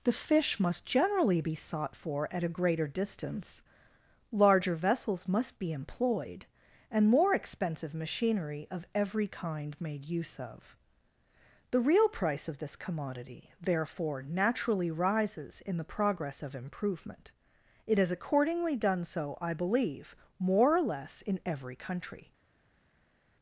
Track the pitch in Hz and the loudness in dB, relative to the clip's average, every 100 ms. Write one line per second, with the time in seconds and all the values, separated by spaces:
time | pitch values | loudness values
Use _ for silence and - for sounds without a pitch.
0 | - 240 - 302 294 - 180 175 - 254 | 0 -2 4 4 4 0 0 0 0 2
1 | 381 403 254 175 156 160 - 156 151 - | 4 4 4 2 0 -4 -4 -4 -6 -6
2 | 170 143 151 175 170 170 180 165 151 180 | -6 -4 -4 -2 -4 0 2 2 -2 -2
3 | 202 - 139 196 - - _ _ _ _ | -4 -4 -6 -6 -8 -10 _ _ _ _
4 | _ _ _ 208 202 190 185 165 185 226 | _ _ _ 6 6 8 4 0 2 0
5 | - 180 - 196 254 - 175 151 - - | 0 -4 0 0 0 -4 -6 -4 -8 -2
6 | 247 208 117 90 - _ _ _ _ 220 | 0 0 -4 -12 -16 _ _ _ _ 4
7 | 214 254 392 381 - - 175 160 151 160 | 6 6 6 2 -2 -4 -4 -2 -6 -6
8 | 156 - 226 214 151 147 - 180 - 208 | -6 0 0 0 -2 -6 -8 -10 -4 -2
9 | 202 220 208 - 170 156 147 147 165 147 | 0 0 -2 -4 -4 -4 -6 -6 -6 -6
10 | 143 170 160 - 120 117 - - _ _ | -4 -4 -4 -8 -10 -12 -20 -20 _ _
11 | _ _ _ _ _ _ _ 247 240 359 | _ _ _ _ _ _ _ 2 6 6
12 | 440 - 170 143 - 143 151 - - 160 | 6 4 0 0 -4 -6 -8 -8 -6 -4
13 | 139 127 131 120 - _ 185 165 151 - | -4 -8 -10 -14 -18 _ 0 0 -2 -4
14 | 160 135 135 175 208 240 - 202 175 160 | -4 -4 -4 0 0 0 0 0 0 0
15 | 185 220 214 - 143 - - 170 160 - | 2 2 -2 -4 -12 -12 -6 -6 -4 0
16 | 208 180 143 - 143 135 131 - 208 175 | 0 0 -6 -6 -8 -8 -12 -4 -4 -2
17 | - - - _ _ _ _ _ - 202 | -8 -14 -20 _ _ _ _ _ 0 2
18 | 180 - - 285 294 339 339 262 202 185 | 2 0 2 2 4 0 0 2 2 0
19 | 170 175 147 - 170 160 175 247 214 135 | -2 -4 -4 -4 -4 -2 0 2 2 -4
20 | - - _ _ 185 190 262 339 277 139 | -14 -20 _ _ 2 6 6 4 2 -2
21 | 139 - - 190 190 143 127 127 - 180 | -8 -10 -4 -4 -2 -6 -8 -10 -6 -6
22 | - 160 - _ _ _ _ _ _ _ | -6 -14 -18 _ _ _ _ _ _ _
23 | _ _ _ _ | _ _ _ _